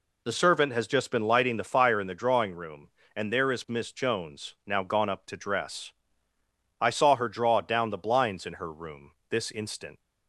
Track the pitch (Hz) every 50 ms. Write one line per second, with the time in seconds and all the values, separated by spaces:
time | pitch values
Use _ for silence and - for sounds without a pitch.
0 | _ _ _ _ _ 120 113 - - 180 175 151 147 143 117 120 110 - - 131
1 | - - - 120 107 107 117 123 127 127 117 104 95 - - 131 127 123 113 104
2 | 98 92 92 85 117 123 131 120 110 98 87 85 85 80 76 73 71 _ _ _
3 | _ _ _ 101 110 104 110 127 135 135 127 110 - - 117 117 107 - - -
4 | 135 127 113 95 85 78 71 - - - - _ _ 101 101 98 95 90 107 107
5 | 107 101 95 - _ - 104 90 - 101 101 92 73 - - - - - _ _
6 | _ _ _ _ _ _ _ _ _ _ _ _ _ _ _ _ 113 120 - -
7 | 156 147 135 113 123 113 95 113 120 117 117 104 87 - 113 117 117 110 104 90
8 | 85 107 120 131 131 110 95 87 - 90 80 - 92 82 78 78 82 80 73 69
9 | 71 71 _ _ _ _ 113 113 - - 117 110 107 104 - - - 73 - _
10 | _ _ _ _ _